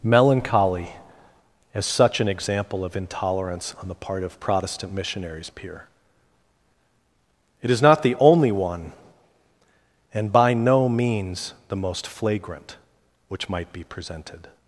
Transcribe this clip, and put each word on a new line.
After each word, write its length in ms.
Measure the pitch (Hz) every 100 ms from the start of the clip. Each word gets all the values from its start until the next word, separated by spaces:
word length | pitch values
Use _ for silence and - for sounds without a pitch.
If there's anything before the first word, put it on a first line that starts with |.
Melancholy 880 | 113 117 135 131 - 110 95 90 85 - - - - _ _ _ _
as 120 | 104
such 340 | - - 120 -
an 80 | 107
example 560 | 92 - 101 101 95
of 120 | 92
intolerance 760 | 98 92 - 95 95 92 90 - -
on 60 | 95
the 80 |
part 280 | 85 - 95
of 160 | 90 -
Protestant 540 | - 98 95 - 95
missionaries 640 | 98 95 101 87 80 82
appear, 400 | - 95 82 - _ _ _ _ _ _ _ _ _ _ _ _ _ _ _ _ _
it 80 | 117
is 100 | 120
not 220 | 147 156
the 120 | 123 120
only 320 | 143 170 139
one, 400 | 98 90 87 80 - - _ _ _ _ _ _ _ _ _ _
and 200 | 110 107
by 200 | 120 123
no 360 | 117 120 131 127
means 640 | 117 120 110 92 90 - - _
the 80 | 98
most 300 | 95 90 -
flagrant, 680 | - 110 104 92 80 - - _ _ _ _ _
which 200 | 95 -
might 220 | 90 82
be 120 | 90
presented. 680 | 82 - 85 82 - 82 - _